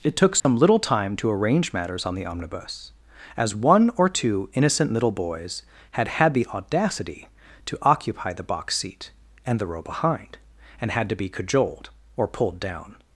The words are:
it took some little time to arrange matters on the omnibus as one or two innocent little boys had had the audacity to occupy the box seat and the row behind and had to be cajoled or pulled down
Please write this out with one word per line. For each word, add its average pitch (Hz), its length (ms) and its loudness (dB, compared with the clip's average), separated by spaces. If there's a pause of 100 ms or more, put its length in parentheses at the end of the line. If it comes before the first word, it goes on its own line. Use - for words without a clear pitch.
it 151 120 0
took 190 200 4
some 127 220 4
little 190 220 6
time 104 380 0
to 117 120 0
arrange 107 440 2
matters 90 320 -4
on 92 100 -2
the 95 100 -6
omnibus 85 680 -10 (460)
as 110 180 0
one 185 420 6
or 185 120 4
two 104 440 -2
innocent 143 380 2
little 113 200 2
boys 87 520 -8 (280)
had 113 160 -2
had 160 260 2
the 123 140 0
audacity 107 840 -4 (360)
to - 160 -6
occupy 117 520 0
the 90 100 -10
box 85 340 -4
seat - 340 -10 (340)
and 117 140 0
the 104 80 -2
row 82 140 -6
behind - 560 -4 (420)
and 113 120 -4
had 113 180 0
to 110 60 0
be 95 140 -6
cajoled 92 600 0 (280)
or 113 100 2
pulled 90 320 -2
down 90 360 -8 (200)